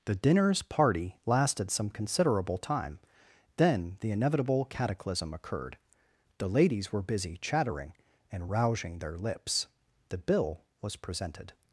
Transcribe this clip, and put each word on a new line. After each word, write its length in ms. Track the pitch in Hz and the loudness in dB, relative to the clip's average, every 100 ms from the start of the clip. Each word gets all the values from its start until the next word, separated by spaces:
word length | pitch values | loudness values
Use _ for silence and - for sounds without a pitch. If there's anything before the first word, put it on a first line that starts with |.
The 100 | - | -2
dinners 460 | 98 135 190 196 190 | 2 4 6 4 2
party 580 | - - 143 87 90 - | -2 4 4 4 -2 -6
lasted 440 | - 123 139 - 98 | 0 2 2 0 -2
some 200 | - 104 | -2 -4
considerable 680 | - 107 - 170 104 90 92 | -4 -2 2 4 4 0 -4
time; 420 | - 147 73 73 _ _ - _ _ - | -2 -2 -2 -10 _ _ -20 _ _ 2
then 400 | 170 110 85 95 | 4 4 -2 -4
the 120 | 113 | -2
inevitable 540 | 104 135 147 131 131 | 2 2 2 2 0
cataclysm 680 | 135 - 123 95 98 90 80 | 0 -2 -2 -2 -4 -4 -4
occurred. 440 | 80 - 76 64 - _ _ _ _ _ _ | -8 -6 -6 -6 -12 _ _ _ _ _ _
The 120 | 98 | 0
ladies 420 | 113 175 101 98 | 4 4 2 -2
were 100 | 104 | -4
busy 360 | 92 107 92 87 | -2 -4 -4 -8
chattering 560 | - 151 135 73 71 - _ _ _ | -2 0 0 -4 -8 -16 _ _ _
and 200 | 95 87 | -8 -2
rouging 500 | 104 120 113 87 85 | 0 2 0 -6 -8
their 180 | 82 82 | -8 -6
lips 500 | 110 85 - - - _ _ _ _ | -6 -6 -4 -4 -4 _ _ _ _
the 80 | 90 | -6
bill 440 | - 196 78 80 _ _ | 2 2 2 -4 _ _
was 160 | 104 - | -10 -8
presented. 560 | - 87 90 - - _ _ | -8 -6 -6 -8 -18 _ _